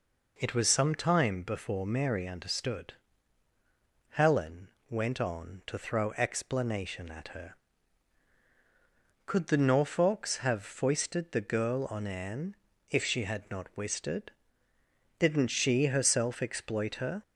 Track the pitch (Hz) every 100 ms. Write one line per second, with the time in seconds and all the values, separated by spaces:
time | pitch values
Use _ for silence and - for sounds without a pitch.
0 | _ _ _ _ 123 120 110 - 143 156
1 | - 175 120 92 90 104 - 98 95 123
2 | 139 104 90 90 101 - 131 98 - -
3 | _ _ _ _ _ _ _ _ _ _
4 | _ - 156 131 80 85 95 _ _ 113
5 | 113 127 104 85 82 92 - 107 - 113
6 | 107 - 123 - - 131 120 107 92 -
7 | 85 80 - 82 85 - _ _ _ _
8 | _ _ _ _ _ _ _ _ _ _
9 | _ _ - 196 156 147 135 131 147 -
10 | 175 214 - - 127 107 - - 131 151
11 | - 175 165 117 104 113 113 127 135 107
12 | 101 92 95 117 180 - _ _ _ 135
13 | - 127 95 107 - 95 90 - 104 -
14 | - 208 - _ _ _ _ _ _ _
15 | _ _ 165 151 123 - - 123 143 135
16 | 123 127 117 - 123 - - 110 107 -
17 | 131 190 _